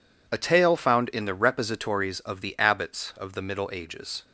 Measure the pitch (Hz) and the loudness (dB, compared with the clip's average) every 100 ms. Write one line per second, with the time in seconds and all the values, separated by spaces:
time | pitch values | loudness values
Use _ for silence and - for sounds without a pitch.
0 | _ _ _ - - 170 175 170 131 120 | _ _ _ -6 2 4 6 4 4 4
1 | 120 110 104 92 117 131 110 110 - 101 | 2 -2 -4 2 2 2 -4 -4 -2 -2
2 | 95 90 - 98 101 - 107 101 87 - | -2 -6 -10 -8 -8 2 4 4 -2 -8
3 | - - 98 95 95 98 98 95 82 - | -12 -10 -10 -8 -6 -6 -6 -6 -10 -12
4 | - - _ | -12 -12 _